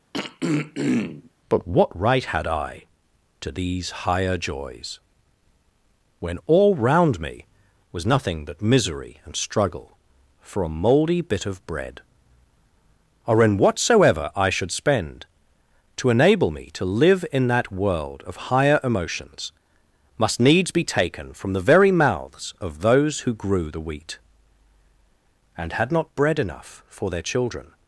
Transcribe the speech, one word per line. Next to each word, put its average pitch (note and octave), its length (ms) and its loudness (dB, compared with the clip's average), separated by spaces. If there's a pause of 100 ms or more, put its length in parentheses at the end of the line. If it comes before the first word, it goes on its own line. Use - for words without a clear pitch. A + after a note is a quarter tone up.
(1500)
But - 180 0
what F3 300 0
right A#2+ 260 0
had D#2+ 240 -4
I D2 360 -6 (580)
to - 100 -8
these F2+ 380 -6
higher F#2 480 -2
joys, C2+ 640 -10 (1200)
when E2+ 260 -6
all F#3+ 300 4
round C3+ 440 2
me C2 260 -10 (460)
was E2+ 140 -6
nothing G2 400 -2
but - 160 -12
misery F#2 640 0
and D#2 100 -16
struggle - 640 -4 (440)
for - 220 -6
a D#2+ 60 -4
mouldy D3 520 2
bit A2 240 -4
of G2 200 -10
bread; C2 360 -10 (1200)
or A2+ 180 4
in G#2 140 4
whatsoever C#3+ 760 4
I F#2+ 140 2
should F#2 220 -4
spend E2+ 540 -2 (720)
to B2+ 120 0
enable C#3+ 400 4
me C#2+ 240 -12
to G2 120 -6
live E3 460 2
in C3 160 0
that A#2+ 240 0
world E2+ 540 -4
of G2 100 -12
higher C#3 460 2
emotions F#2 680 -6 (680)
must A2 220 0
needs D#3+ 320 4
be - 120 -2
taken D#2 500 -4
from F#2+ 200 -6
the G2 60 -2
very F3+ 320 6
mouths A2 680 0
of D#2 200 -10
those C#3 400 4
who A#2+ 140 -2
grew F#2+ 360 -2
the E2+ 100 -10
wheat D#2 380 -10 (1400)
and E2+ 180 -8
had A#2+ 180 -2
not D#3+ 240 -2
bread D3+ 240 0
enough D#2+ 480 -10
for - 220 -8
their E2+ 120 -6
children A#2+ 520 -6 (140)